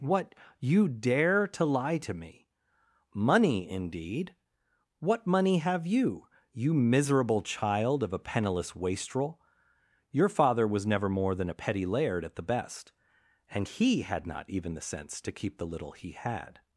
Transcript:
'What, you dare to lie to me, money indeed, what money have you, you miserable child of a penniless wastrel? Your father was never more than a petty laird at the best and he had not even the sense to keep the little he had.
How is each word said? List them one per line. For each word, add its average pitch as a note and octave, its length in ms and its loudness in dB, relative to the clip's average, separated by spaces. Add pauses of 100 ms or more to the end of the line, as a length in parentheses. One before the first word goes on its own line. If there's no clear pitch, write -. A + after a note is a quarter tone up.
'What, F#3 320 -2 (260)
you F3+ 280 4
dare C#3+ 600 2
to - 160 0
lie C#3+ 340 0
to G#2 160 -6
me, E2 320 -14 (640)
money A#2+ 560 4
indeed, F2+ 640 -6 (640)
what A3 300 -2
money F#3+ 320 4
have E3+ 260 -2
you, F#3+ 400 0 (260)
you B2+ 220 0
miserable B2+ 680 4
child A2 600 0
of G2 100 -2
a F#2 60 -4
penniless F#2+ 580 -2
wastrel? F#2+ 640 -4 (680)
Your D#3 180 2
father A#2+ 400 4
was G#2 200 0
never G#2 200 2
more F#2+ 280 0
than F2+ 160 -4
a E2 100 -10
petty G2 260 -2
laird F#2+ 380 -2
at D#2+ 120 -12
the - 60 -10
best - 520 -6 (560)
and G2+ 180 -4
he A3 360 2
had F2 220 -4
not D2+ 240 -10
even F2 260 -4
the D#2 80 -10
sense - 400 -10
to - 100 -8
keep - 260 -8
the E2+ 80 -6
little D#2+ 260 -10
he F2 200 -14
had. - 480 -10 (160)